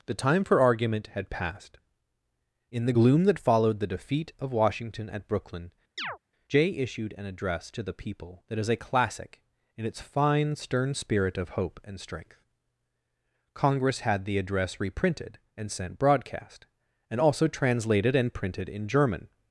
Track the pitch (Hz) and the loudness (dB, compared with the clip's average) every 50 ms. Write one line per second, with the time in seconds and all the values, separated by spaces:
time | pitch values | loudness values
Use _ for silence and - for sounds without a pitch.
0 | _ - 117 - - 131 156 190 202 - 208 143 131 123 120 113 120 113 110 107 | _ -8 -6 0 2 2 2 2 4 4 6 6 6 6 6 4 0 0 0 -4
1 | 107 - - 101 95 _ - - 92 85 95 - - - - _ _ _ _ _ | -6 -6 -8 -8 -8 _ -6 -6 -6 -6 -6 -10 -18 -20 -20 _ _ _ _ _
2 | _ _ _ _ _ _ _ _ _ _ _ _ _ _ 120 120 117 127 123 117 | _ _ _ _ _ _ _ _ _ _ _ _ _ _ -6 -2 -2 2 6 6
3 | 113 123 135 160 180 202 185 - - 131 113 113 110 110 110 101 101 90 95 90 | 8 8 8 6 6 4 2 2 2 4 4 6 4 2 2 0 -4 -4 -4 -8
4 | - - 139 151 165 - _ _ 139 135 127 110 110 104 - - 120 113 - - | -6 -4 -4 -4 -4 -6 _ _ -10 -4 0 2 2 2 2 -2 -12 -10 -10 -10
5 | 107 - - 101 - _ 107 95 _ - - 85 87 87 _ _ _ _ _ - | -10 -10 -10 -12 -6 _ -4 -4 _ -6 -14 -14 -14 -16 _ _ _ _ _ -12
6 | - - - - _ _ _ _ _ _ - 143 160 196 190 - 131 117 - - | -10 -10 -10 -14 _ _ _ _ _ _ 2 2 2 2 -2 -4 -6 -6 -6 -10
7 | 110 107 - - 101 98 92 92 101 92 85 82 - - - - 104 95 90 - | -10 -10 -10 -10 -10 -10 -8 -6 -4 -4 -4 -4 -6 -12 -12 -10 -8 -8 -10 -8
8 | - 107 98 - 80 87 90 - _ _ 113 110 107 110 117 - - - - 127 | -10 -10 -10 -10 -14 -16 -16 -20 _ _ -6 -4 0 0 -2 -2 -2 -2 0 0
9 | 120 107 - - - - - _ _ _ _ _ _ _ _ - 110 113 - - | 0 0 -4 -12 -16 -16 -18 _ _ _ _ _ _ _ _ -8 -8 -8 -8 -8
10 | - - _ 143 143 147 147 147 151 151 151 - - - - 127 131 139 143 - | -18 -6 _ 0 2 2 2 2 0 -2 -4 -6 -6 -4 -2 -2 -2 -2 -4 -6
11 | - - 113 101 95 92 - - 90 - - - 95 80 _ - - 101 98 95 | -4 0 0 2 2 0 -2 -4 -8 -6 -4 -4 -4 -4 _ -14 -16 -16 -16 -16
12 | - - 87 82 - _ - _ _ _ _ _ _ _ _ _ _ _ _ _ | -14 -12 -14 -14 -14 _ -20 _ _ _ _ _ _ _ _ _ _ _ _ _
13 | _ _ _ _ _ _ _ _ _ _ _ - - 139 139 135 127 135 127 - | _ _ _ _ _ _ _ _ _ _ _ 0 2 2 2 2 0 0 -2 -2
14 | - 120 104 98 98 107 101 98 95 90 98 95 92 90 - - 104 95 - - | -2 -2 -2 0 -2 -2 -2 -2 -2 0 -2 -2 -2 -2 -4 -6 -6 -6 -2 -2
15 | - 185 156 - - - - - _ _ _ - 110 107 - - 92 90 92 - | -2 -2 -2 -2 -8 -14 -14 -20 _ _ _ -12 -10 -10 -8 -8 -8 -10 -4 2
16 | 135 143 143 131 - - - - - - - - - _ _ _ _ _ _ _ | 4 4 4 4 0 -6 -12 -12 -12 -14 -20 -20 -20 _ _ _ _ _ _ _
17 | _ _ 113 117 156 151 135 - 160 156 - - 143 127 120 120 104 110 107 101 | _ _ -2 2 2 2 4 4 0 0 0 0 2 2 2 2 2 2 2 4
18 | 95 123 131 135 123 123 _ - - 95 90 - 95 - 85 104 107 104 - 139 | 4 4 2 2 0 0 _ -4 -6 -6 -4 -6 -8 -8 -8 -8 -6 0 4 4
19 | 147 127 90 73 67 - _ _ _ _ | 4 4 2 -4 -8 -16 _ _ _ _